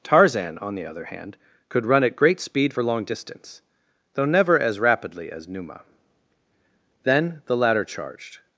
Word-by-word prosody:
Tarzan, - - +4
on 100 0 -8
the 95 - -8
other - - -12
hand, - - -14 0.3
could 125 -2 -1
run 135 +3 +4
at 120 - +1
great 180 +2 +4
speed 140 0 -1
for 125 - -3
long 115 -2 -2
distance, - - -11 0.5
though 140 +1 -1
never 175 +3 +4
as 110 -3 -2
rapidly 110 -7 0
as 80 +2 -14
Numa 95 -3 -13 1.3
then 155 +4 +1
the 125 - 0
latter 115 -3 +2
charged. - - -13
120 Hz, 160 wpm, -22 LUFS, 100-140 Hz, 1.3 s, Tarzan